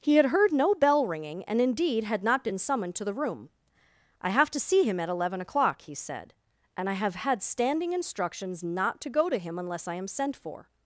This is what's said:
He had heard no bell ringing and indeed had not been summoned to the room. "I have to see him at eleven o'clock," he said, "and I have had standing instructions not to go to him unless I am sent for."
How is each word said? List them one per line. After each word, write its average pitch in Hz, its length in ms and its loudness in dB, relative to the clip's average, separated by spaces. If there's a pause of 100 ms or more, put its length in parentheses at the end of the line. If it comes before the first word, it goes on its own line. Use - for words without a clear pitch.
He 294 140 4
had 294 120 8
heard 381 240 4
no 302 220 4
bell 285 320 4
ringing 160 380 -6
and 226 180 0
indeed 254 440 2
had 208 180 -2
not 247 200 2
been 190 140 -2
summoned 190 380 -4
to - 100 -6
the 202 80 -2
room. 196 360 -4 (720)
"I 185 120 -2
have 269 200 4
to 294 80 -4
see 381 240 4
him 202 160 0
at 165 100 -2
eleven 180 320 -2
o'clock," 196 420 0
he 151 100 -14
said, 127 400 -10 (420)
"and 190 140 -2
I 196 40 -2
have 196 200 -2
had 233 300 -2
standing 320 500 -2
instructions 185 720 -4
not 185 380 -2
to 285 100 -8
go 311 180 2
to 294 80 0
him 170 220 -6
unless 175 280 -6
I 175 60 -6
am 185 140 -8
sent 277 280 -4
for." - 340 -14 (160)